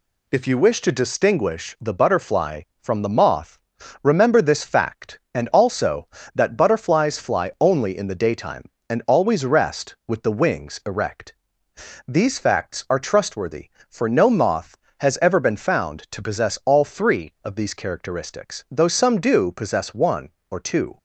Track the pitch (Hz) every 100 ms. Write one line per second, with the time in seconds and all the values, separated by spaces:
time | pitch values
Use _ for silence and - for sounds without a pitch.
0 | _ _ _ 131 131 127 196 233 - 131
1 | 120 - 196 185 95 80 - - 110 92
2 | 147 185 - 98 76 76 - _ - 107
3 | 101 117 185 80 87 _ _ _ - -
4 | 139 160 233 226 151 147 - 123 87 -
5 | - - _ 123 120 170 240 - 101 73
6 | - - - - 110 113 190 220 - 156
7 | 151 - - 98 92 - 165 170 101 92
8 | 101 90 113 117 - 65 - _ _ 117
9 | - 139 202 208 131 147 87 - - -
10 | - 113 113 107 131 85 71 - 107 95
11 | 85 - - _ _ _ _ - - -
12 | - 131 247 - 123 92 - - - 131
13 | - 208 - - 87 76 - _ _ -
14 | 113 127 220 214 110 80 - _ _ _
15 | 143 135 175 180 123 107 - 165 82 78
16 | - - 110 104 107 - - 143 143 -
17 | 226 120 76 _ 110 98 104 - 101 85
18 | - 87 - - - - _ 131 170 -
19 | 247 220 233 247 92 - 107 101 - 107
20 | 165 85 67 _ _ 90 - 165 62 -